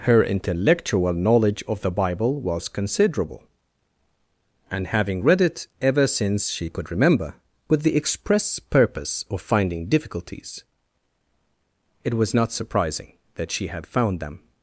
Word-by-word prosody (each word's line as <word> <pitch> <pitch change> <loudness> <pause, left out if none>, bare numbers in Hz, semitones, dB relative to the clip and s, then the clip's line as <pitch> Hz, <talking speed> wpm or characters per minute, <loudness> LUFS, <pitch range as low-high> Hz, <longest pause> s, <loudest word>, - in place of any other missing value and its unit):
Her 115 -2 +7
intellectual 95 - +1
knowledge 105 +4 +3
of 110 -2 -4
the 95 - -1
Bible 100 +9 -1
was 85 -8 -3
considerable; 100 - -1 1.3
and 95 -1 -4
having 100 -4 -1
read 185 - +5
it 175 -2 0
ever 135 +2 +4
since 105 -3 0
she 85 - -4
could - - -9
remember, - - +2 0.3
with 155 -1 +2
the 160 -2 +3
express 205 +7 0
purpose - - +1
of - - -5
finding 85 -5 0
difficulties, 150 - -4 1.4
it 120 - -1
was 110 -2 0
not 115 -1 +2
surprising 105 -9 -3 0.2
that - - -6
she - - -2
had - - -9
found 105 -8 -1
them. 75 -2 -10
105 Hz, 135 wpm, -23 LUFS, 90-135 Hz, 1.4 s, Her